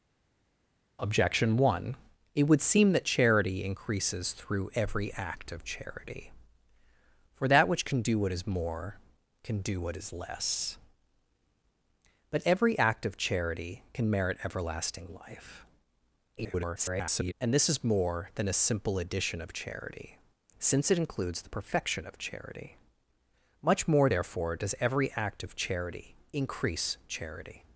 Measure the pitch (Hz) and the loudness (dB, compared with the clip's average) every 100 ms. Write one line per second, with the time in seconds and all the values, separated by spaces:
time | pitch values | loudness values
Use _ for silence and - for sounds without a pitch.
0 | _ _ _ _ _ _ _ _ _ - | _ _ _ _ _ _ _ _ _ -6
1 | 110 107 92 - 117 113 131 90 104 131 | 0 2 2 2 2 4 4 2 -4 -10
2 | - _ _ 147 147 151 - 208 208 160 | -16 _ _ 0 6 6 6 6 6 6
3 | - - 120 107 95 95 95 95 - 101 | 2 4 6 6 4 -2 -4 -6 -2 -2
4 | - 92 90 - - 98 98 120 104 107 | -2 -4 -6 -8 -4 -4 -2 -2 0 0
5 | 107 - 90 - - 82 - - - - | -4 -4 -8 -8 -10 -12 -10 -10 -10 -12
6 | - - - - - _ _ _ _ _ | -12 -12 -14 -20 -20 _ _ _ _ _
7 | _ _ _ _ 131 139 170 170 - 131 | _ _ _ _ 6 6 6 0 0 0
8 | 113 110 98 90 95 90 85 82 87 - | 2 2 2 0 -2 -2 -2 -4 -8 -12
9 | - _ _ _ - 107 98 92 85 85 | -20 _ _ _ -4 -2 0 -2 -2 -6
10 | - 87 90 - - - - - - _ | -8 -10 -8 -4 -4 -2 -4 -8 -20 _
11 | _ _ _ _ _ _ _ _ _ _ | _ _ _ _ _ _ _ _ _ _
12 | _ _ _ 147 170 185 233 220 113 113 | _ _ _ 0 2 4 4 4 2 2
13 | 104 - - 92 85 82 85 92 - - | -4 -4 -2 0 0 -4 -6 -10 -10 -2
14 | 110 101 92 - - 92 82 80 - - | 2 2 0 -2 -4 -4 -4 -4 -6 -8
15 | 87 - - 113 - - - _ _ _ | -14 -16 -16 -16 -16 -20 -20 _ _ _
16 | _ _ _ - 110 90 87 85 - 92 | _ _ _ -10 -4 -2 -2 -4 -2 -2
17 | 85 - 90 - 120 139 - 139 120 101 | -2 -2 -2 -2 2 2 2 0 2 2
18 | 87 85 - - 98 90 - 110 110 95 | 2 -2 -6 -4 -2 0 0 0 0 -2
19 | 87 95 - 85 80 - - - - - | -2 -2 -2 -6 -8 -10 -10 -10 -10 -12
20 | - - _ _ _ - - 139 - 175 | -16 -20 _ _ _ -4 0 2 4 2
21 | 160 - 90 87 - 107 - 180 - - | 2 -2 -4 -4 -8 -10 -2 -2 -2 -6
22 | - - - - - - - - _ _ | -6 -10 -10 -10 -12 -12 -14 -18 _ _
23 | _ _ _ _ _ _ 147 196 - 147 | _ _ _ _ _ _ 2 2 6 6
24 | 135 90 - 92 82 82 101 - 120 135 | 6 4 0 -2 -2 -2 -4 0 0 2
25 | 135 - 104 - - - - 90 87 - | 0 0 -4 -4 -12 -6 -4 -2 -4 -8
26 | - - _ 147 135 - 113 85 - - | -14 -20 _ -4 -4 -2 -2 -2 -6 -6
27 | - - 80 80 - - - | -10 -10 -8 -10 -14 -18 -20